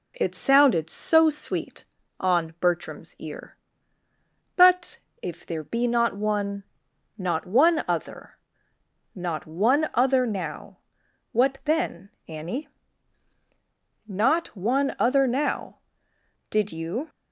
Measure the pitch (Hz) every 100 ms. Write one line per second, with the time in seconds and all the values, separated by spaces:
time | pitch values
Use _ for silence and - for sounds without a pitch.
0 | _ - 185 - - 269 285 175 156 -
1 | - 320 320 294 - 175 - - - _
2 | _ _ 185 175 165 - 180 170 - 147
3 | 160 - 156 - - _ _ _ _ _
4 | _ _ _ _ _ - 359 359 - -
5 | _ _ 180 156 - 160 156 233 240 240
6 | 233 202 214 208 202 202 - _ _ _
7 | _ - 180 160 175 214 320 330 - 170
8 | - - - _ _ _ _ _ _ _
9 | _ - 175 156 - 160 220 285 320 -
10 | 262 262 247 202 156 147 - - _ _
11 | _ _ _ 220 269 269 - 320 185 170
12 | 190 _ - 156 165 247 - _ _ _
13 | _ _ _ _ _ _ _ _ _ _
14 | 214 185 233 339 330 196 196 269 277 -
15 | 233 269 262 247 285 - - - _ _
16 | _ _ _ _ _ 214 208 165 165 208
17 | 320 _ _